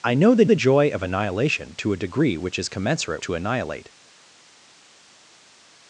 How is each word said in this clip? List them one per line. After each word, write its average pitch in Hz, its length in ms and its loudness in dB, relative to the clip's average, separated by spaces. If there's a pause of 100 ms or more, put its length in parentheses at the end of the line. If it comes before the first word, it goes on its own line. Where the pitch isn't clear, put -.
I 120 120 0
know 196 180 6
the 226 120 6
the 196 120 6
joy 139 340 4
of 98 140 -4
annihilation 104 720 -4
to 107 180 -2
a 95 40 -2
degree 101 400 0
which 87 220 -6
is 92 80 -6
commensurate 95 560 -6
to - 160 -6
annihilate. 85 560 -6 (2000)